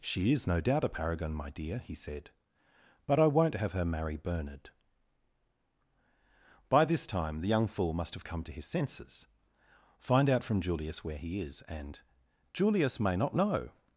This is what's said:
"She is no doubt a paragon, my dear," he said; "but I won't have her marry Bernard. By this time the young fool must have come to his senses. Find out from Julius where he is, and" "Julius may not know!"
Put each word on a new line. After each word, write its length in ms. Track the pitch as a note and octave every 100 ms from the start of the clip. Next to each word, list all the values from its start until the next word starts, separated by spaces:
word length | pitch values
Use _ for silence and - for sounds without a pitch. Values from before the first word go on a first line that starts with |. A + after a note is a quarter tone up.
"She 300 | - - G2
is 160 | C#3+ -
no 120 | E2+
doubt 240 | D#2+ C#3+
a 60 | -
paragon, 440 | - D#2+ E2 D#2+
my 180 | D#2 D2
dear," 260 | D2+ D#2 A#2
he 160 | -
said; 380 | D#2+ - D2 - _ _ _ _ _ _ _
"but 140 | - C#3+
I 80 | D#3
won't 260 | C#3+ E3
have 200 | F2 G#2
her 120 | F#2+
marry 320 | E2+ D#2+ D#2+ D#2
Bernard. 540 | F2 E2+ C#2+ C#2+ - _ _ _ _ _ _ _ _ _ _ _ _ _ _ _ _ _ _ - _
By 160 | C3+
this 200 | D#3 E3
time 360 | - F#2+ D#2 D#2
the 80 | F#2+
young 200 | A2 G#2+
fool 240 | - F2
must 220 | D#2+ E2
have 100 | -
come 180 | - E2+
to 80 | D#2
his 140 | D2 -
senses. 600 | F#3+ C#3+ - - - - _ _ _ _ _ _ _
Find 320 | - B2+ C#3
out 120 | B2
from 200 | - G#2
Julius 420 | F2 E2 D#2 -
where 140 | E2 D2+
he 220 | D2+ G2
is, 220 | D2+ D2+
and" 380 | - D#2 C#2+ - _ _ _ _ _
"Julius 460 | - G#3 G#3 C3+ -
may 160 | G2+ F2+
not 180 | A#2+
know!" 380 | C3+ G#3 G#2+ B1 _ _